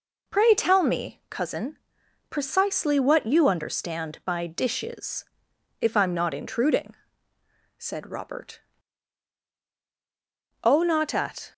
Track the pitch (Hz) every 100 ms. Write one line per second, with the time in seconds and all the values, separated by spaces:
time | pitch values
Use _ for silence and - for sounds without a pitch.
0 | _ _ _ - 466 427 285 381 302 160
1 | 90 - _ - 165 160 240 320 _ _
2 | _ _ _ - 277 - 403 - 294 285
3 | 254 311 214 311 285 175 - - 175 165
4 | 160 - - 175 170 165 254 - - -
5 | - - - _ _ _ _ _ 226 220
6 | 185 175 170 143 - - 277 294 - -
7 | _ _ _ _ _ _ _ _ - 160
8 | - - - - - - _ _ _ _
9 | _ _ _ _ _ _ _ _ _ _
10 | _ _ _ _ _ _ 233 294 349 311
11 | 311 196 143 - -